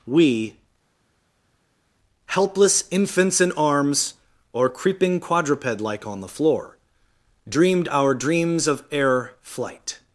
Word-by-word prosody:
We, 120 -10 +2 1.7
helpless 195 +1 +3
infants 185 0 +2
in 180 0 +4
arms 145 -1 +1 0.4
or 130 - +1
creeping 180 +7 -1
quadruped 145 - -2
like 105 0 -7
on 100 -2 -10
the 95 - -13
floor, 145 - -1 0.7
dreamed 175 +3 +2
our 140 -1 +2
dreams 165 +4 0
of 140 -1 -1
air 130 -3 0
flight. - - -10
150 Hz, 105 wpm, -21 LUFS, 130-180 Hz, 1.7 s, in